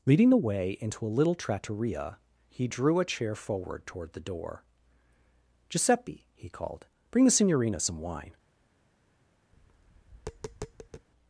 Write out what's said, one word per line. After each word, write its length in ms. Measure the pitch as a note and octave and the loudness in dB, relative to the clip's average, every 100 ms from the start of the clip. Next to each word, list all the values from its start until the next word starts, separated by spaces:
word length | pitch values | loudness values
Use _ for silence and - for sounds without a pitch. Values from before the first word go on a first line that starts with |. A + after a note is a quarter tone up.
| - | 6
Leading 240 | D#3 B3 | 6 8
the 60 | B3+ | 6
way 400 | A#2+ G2+ F#2 G2+ | 2 0 -2 -4
into 260 | G#2+ - A2 | -6 -4 -2
a 60 | |
little 220 | A2+ D#3+ | 2 2
trattoria, 840 | E3+ - G2+ - G#2 A#2 D2+ D2 - _ _ _ | 0 -4 -4 -4 -4 -4 -4 -8 -12 _ _ _
he 200 | - B2 | -6 -6
drew 340 | A#2 C#3 E3+ | 0 2 2
a 40 | |
chair 300 | F3+ - A2 | -2 -4 -4
forward 500 | G#2+ - G2 E2+ D2 | -6 -6 -6 -6 -10
toward 280 | - F#2 E2 | -10 -12 -12
the 80 | - | -12
door. 420 | F2 F2 E2 D#2+ _ _ _ _ _ _ _ _ _ _ _ | -10 -8 -8 -12 _ _ _ _ _ _ _ _ _ _ _
'Giuseppe,' 580 | E3+ - A#3+ - - _ | -2 2 2 0 -16 _
he 140 | _ F2+ | _ -16
called, 380 | - E2+ - - _ _ | -10 -10 -10 -18 _ _
'bring 140 | A#3 | 4
the 80 | C4 | 6
signorina 480 | - G3+ D3 A2+ F2+ | 6 4 4 2 -2
some 180 | - E2 | -4 -6
wine. 340 | E2+ D#2 D2 - _ _ _ _ _ _ _ _ _ _ _ _ _ _ _ - _ - - - - - - _ - - _ _ | -8 -8 -12 -20 _ _ _ _ _ _ _ _ _ _ _ _ _ _ _ -20 _ -16 -16 -14 -18 -14 -14 _ -20 -20 _ _